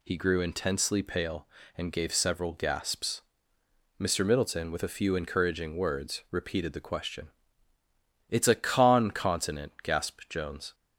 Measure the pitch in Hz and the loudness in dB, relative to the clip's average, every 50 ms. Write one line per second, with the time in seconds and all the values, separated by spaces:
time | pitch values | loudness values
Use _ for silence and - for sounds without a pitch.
0 | _ - 95 85 - 95 92 90 90 85 85 - - 92 95 95 - - 104 101 | _ -6 -6 0 2 4 4 4 2 -2 -4 -2 0 0 0 2 0 0 0 0
1 | 98 - - 90 85 82 80 80 - _ - - - - _ - 87 87 - 85 | -2 0 -2 -2 -2 -2 -4 -8 -10 _ -20 -20 -20 -16 _ -6 -6 -4 -2 -2
2 | 82 82 - - - 90 85 - 87 85 80 - - 76 71 73 - - - - | -2 0 0 0 0 0 0 0 -4 -4 -4 -2 -2 -2 -2 -2 -4 -6 -6 -4
3 | - - - - _ _ _ _ _ _ _ _ _ _ _ _ _ _ _ _ | -6 -6 -6 -8 _ _ _ _ _ _ _ _ _ _ _ _ _ _ _ _
4 | 98 95 - - 95 98 120 127 110 - - 82 82 82 82 87 - 87 - - | -2 -2 0 2 4 4 4 4 2 0 -2 -6 -4 -4 -4 -4 -4 -6 -2 0
5 | 101 98 92 92 85 - - 92 90 87 85 85 82 78 78 87 92 82 71 69 | 0 2 2 0 -2 0 0 2 2 2 0 -4 -8 -8 -4 -2 -2 -2 -2 -4
6 | 76 76 - - - _ - 90 - - - 98 82 80 71 78 - - - 82 | -6 -8 -10 -12 -10 _ -6 -6 -4 -2 -4 -2 -2 -2 -6 -8 -8 -6 -8 -6
7 | - - - - 76 76 _ _ _ _ _ _ _ _ _ _ _ _ _ _ | -6 -8 -10 -10 -14 -16 _ _ _ _ _ _ _ _ _ _ _ _ _ _
8 | _ _ _ _ _ _ - - - 123 110 - - - - 135 127 123 127 123 | _ _ _ _ _ _ -2 2 4 4 4 4 2 0 6 8 8 8 8 8
9 | 113 101 - - - 98 87 80 - - 78 73 73 76 _ - - - 80 76 | 4 2 -2 -2 0 0 0 0 -2 -4 -4 -6 -8 -10 _ -10 -4 -2 0 0
10 | - - - - - _ - 82 76 73 71 69 - - - _ _ _ _ | 0 -4 -10 -14 -18 _ -8 -6 -6 -6 -8 -10 -14 -16 -16 _ _ _ _